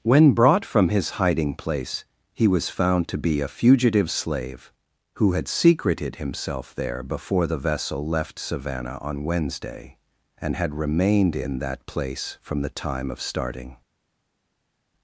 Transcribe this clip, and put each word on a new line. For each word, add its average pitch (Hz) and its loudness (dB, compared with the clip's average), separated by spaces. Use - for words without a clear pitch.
When 139 8
brought 131 4
from 95 2
his 98 0
hiding 82 0
place, - -6
he 113 2
was 92 2
found 90 0
to 85 -6
be 78 0
a 71 -2
Fugitive 113 4
Slave, 65 -6
who 101 2
had 80 -2
secreted 87 2
himself 69 -6
there 64 -6
before 76 -2
the 78 -4
vessel 73 -4
left 80 -4
Savannah 67 -6
on 71 -6
Wednesday, 71 -4
and 73 -2
had 78 -2
remained 82 2
in 67 -4
that 65 -6
place - -8
from 73 -4
the 69 -4
time 67 -6
of 62 -8
starting! 64 -6